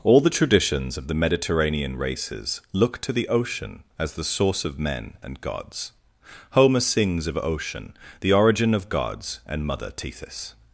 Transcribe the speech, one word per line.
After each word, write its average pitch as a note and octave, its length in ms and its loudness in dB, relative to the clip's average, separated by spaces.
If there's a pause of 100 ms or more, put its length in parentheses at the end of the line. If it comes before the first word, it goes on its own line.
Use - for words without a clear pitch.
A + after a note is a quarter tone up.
All A#2 160 8
the D#3+ 120 4
traditions D#2 640 2
of C2+ 100 -10
the D#2 60 -2
Mediterranean D#2 800 0
races C2 640 -6 (140)
look A#2 280 0
to - 120 -6
the A#2 140 -2
ocean - 560 -4 (160)
as D#2+ 140 -4
the E2 100 -8
source - 420 -2
of D2 160 -6
men C2+ 420 -4
and - 200 -12
gods. - 500 -10 (600)
Homer C3 280 6
sings F2+ 480 0
of D2 80 -4
"Ocean, D2+ 560 -4 (300)
the F#2+ 100 2
origin A2 420 6
of F#2+ 140 -2
gods - 580 -6
and D2+ 200 -6
Mother B1+ 260 -6
Tethys." - 600 -12 (200)